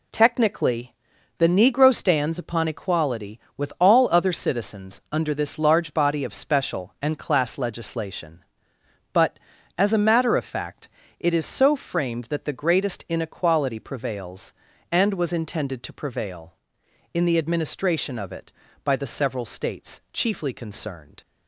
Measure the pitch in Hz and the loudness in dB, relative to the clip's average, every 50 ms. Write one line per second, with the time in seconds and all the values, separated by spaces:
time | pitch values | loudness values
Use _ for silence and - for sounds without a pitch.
0 | _ _ - - 220 247 _ - 233 202 - - 156 131 120 117 120 - _ _ | _ _ 2 4 4 4 _ 2 0 0 0 0 0 0 0 0 -6 -12 _ _
1 | _ _ _ _ _ _ _ _ 165 170 175 190 226 262 226 269 262 262 254 - | _ _ _ _ _ _ _ _ 2 4 6 6 4 4 6 6 6 6 6 4
2 | - 196 160 151 147 160 165 175 - - 170 165 160 160 151 - - - 175 170 | 2 2 2 2 2 0 -2 -4 -6 -4 -2 -2 0 -2 -4 -6 -2 0 0 2
3 | 156 139 123 110 107 101 107 _ _ _ _ - 143 - - _ 175 190 220 254 | 2 0 -2 -4 -6 -10 -12 _ _ _ _ -6 -6 -6 0 _ 6 6 8 6
4 | 262 - 165 175 156 190 165 - - 165 131 120 110 - - 98 95 95 95 - | 6 4 4 2 2 2 -2 0 -2 -2 -2 -2 -4 -6 -12 -12 -12 -14 -16 -18
5 | _ _ - 156 160 151 147 143 147 - - - 156 151 160 170 165 - _ 160 | _ _ -2 -2 0 0 0 -2 -2 -4 -2 0 4 4 4 4 2 -2 _ 0
6 | 147 147 143 147 135 113 - - - _ 151 139 131 - - 98 90 - _ _ | 0 2 0 -2 -6 -6 -8 -12 -4 _ 0 0 0 -2 -6 -6 -8 -10 _ _
7 | - 151 160 - - - 156 135 127 - - - 131 120 110 120 113 - - 120 | -4 -4 -4 -4 -2 0 0 0 0 0 -4 -4 -4 -4 -4 -6 -12 -6 -6 -6
8 | 104 98 - - - 78 82 85 _ _ _ _ _ _ _ _ _ _ _ _ | -6 -4 -8 -10 -12 -14 -18 -20 _ _ _ _ _ _ _ _ _ _ _ _
9 | _ _ _ 175 165 - _ - _ _ - _ _ _ _ - 196 202 220 208 | _ _ _ 2 2 2 _ -12 _ _ -20 _ _ _ _ 0 0 2 2 2
10 | 208 220 220 247 254 247 180 123 - - - 107 87 87 - _ - _ _ _ | 2 4 2 2 2 2 0 0 0 -2 -6 -6 -6 -6 -10 _ -20 _ _ _
11 | _ _ _ _ - 170 165 165 151 - - - 262 285 302 254 - - - 175 | _ _ _ _ 0 0 0 0 -2 -4 0 2 4 4 4 0 -4 -4 -4 -2
12 | 139 127 117 117 120 - 151 143 _ 151 135 123 147 165 175 185 190 196 - - | -2 -2 -4 -6 -4 -4 -6 -4 _ -6 -6 -2 0 2 2 2 2 -2 -6 -8
13 | - - 170 165 165 - - - - 170 165 156 143 127 113 110 _ - 139 117 | -6 -4 -2 -2 -2 -4 -4 -2 2 2 2 2 2 0 -4 -6 _ -8 -8 -6
14 | 120 120 107 98 95 90 92 95 - - _ _ _ _ _ _ _ _ 170 180 | -4 -4 -4 -4 -6 -8 -12 -14 -16 -20 _ _ _ _ _ _ _ _ 2 2
15 | 196 208 196 175 175 160 175 165 160 - - 165 143 131 131 123 - - - - | 2 2 2 0 0 0 0 -2 -2 -2 -2 -4 -2 -2 -4 -6 -8 -14 -10 -8
16 | - 139 117 127 110 98 90 85 80 82 _ _ _ _ _ _ _ _ _ _ | -8 -6 -4 -4 -4 -4 -6 -10 -14 -16 _ _ _ _ _ _ _ _ _ _
17 | _ _ _ 170 175 175 165 165 143 151 170 170 160 - - - 196 185 165 156 | _ _ _ 0 2 2 2 2 2 0 -2 -2 -2 -4 -6 -2 0 0 0 0
18 | - - 131 117 101 90 92 - _ - _ _ _ _ _ _ _ 143 139 120 | -4 -6 -6 -6 -6 -8 -8 -12 _ -16 _ _ _ _ _ _ _ 0 0 0
19 | 139 123 - - 151 131 120 131 120 - - - - 127 101 - _ - - - | -2 -8 -2 -2 -2 -2 -2 -4 -8 -8 -8 -6 -6 -6 -6 -8 _ -16 -16 -16
20 | _ _ - - - 226 196 - 160 139 - - 120 107 98 - - 104 90 80 | _ _ -6 -4 -2 -2 -2 -2 -4 -6 -4 -6 -10 -10 -8 -8 -8 -8 -10 -10
21 | 73 69 - - _ _ _ _ _ | -16 -20 -20 -20 _ _ _ _ _